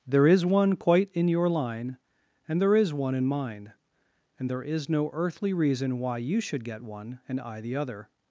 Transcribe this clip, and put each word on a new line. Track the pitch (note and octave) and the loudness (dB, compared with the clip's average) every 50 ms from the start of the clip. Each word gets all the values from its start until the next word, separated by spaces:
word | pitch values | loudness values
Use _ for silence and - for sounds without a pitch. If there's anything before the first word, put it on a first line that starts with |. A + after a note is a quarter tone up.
| _ | _
There | C3 C3 C#3 C#3 | 2 4 6 8
is | D#3 F3+ F#3+ E3+ | 8 6 6 4
one | F3+ F#3+ G3 G3 G3 F#3+ | 4 4 4 4 4 2
quite | - - E3+ E3+ F3+ G3+ F#3+ _ | 2 4 4 4 4 4 0 _
in | E3+ E3+ | 0 2
your | F3 E3+ E3+ F3 F3 | 2 2 2 2 0
line, | E3+ D#3+ C3 A#2 A2+ A2+ A#2+ B2+ C3 _ _ _ _ _ _ _ _ _ _ | 0 0 -2 -4 -4 -6 -6 -8 -10 _ _ _ _ _ _ _ _ _ _
and | - D#3 F3 | -4 -2 0
there | G3 G3 G#3 | 2 4 4
is | A3 A3 E3+ D3 | 4 4 2 0
one | C#3+ C3+ C3 C3 | -2 -2 -2 0
in | C3 B2+ | 0 0
mine; | C3 C#3 C#3+ C#3 A#2+ G#2+ G#2 G2+ G#2 - _ _ _ _ _ _ _ _ _ _ _ _ _ | 0 -2 -2 -4 -6 -8 -10 -14 -18 -20 _ _ _ _ _ _ _ _ _ _ _ _ _
and | C3 B2 | -6 -6
there | B2+ B2+ B2 | -6 -6 -6
is | C#3+ D#3 D#3+ C#3+ D3 | -4 -4 -4 -2 0
no | D#3+ D3+ D3+ D3+ - | 0 0 0 -2 -2
earthly | D3+ F3 F3+ E3 - G#3 G3+ F#3+ | -4 -4 -4 -4 -4 -4 -2 0
reason | F3 D#3 C#3+ C3+ B2 C3+ C3 B2+ B2 | 2 2 2 2 0 0 -2 -2 -2
why | B2 B2+ A#2+ | -2 -4 -4
you | A#2+ A#2+ C3+ F#3 A#3 | -4 -4 -2 -2 -2
should | G#3+ - - C3 A2+ | -2 -2 -6 -6 -6
get | A2+ A2 A2 | -8 -10 -10
one | A#2+ A2 G#2 G#2 G#2 A2+ B2+ B2 _ | -10 -12 -12 -10 -10 -12 -14 -14 _
and | - C3 C3 | -6 -6 -6
I | A#2+ A#2+ A2 A2 | -6 -8 -10 -8
the | A2 A#2 B2 | -8 -6 -4
other." | C#3 D3 B2+ G#2+ G#2 G#2+ _ _ _ _ _ | -4 -4 -6 -8 -12 -14 _ _ _ _ _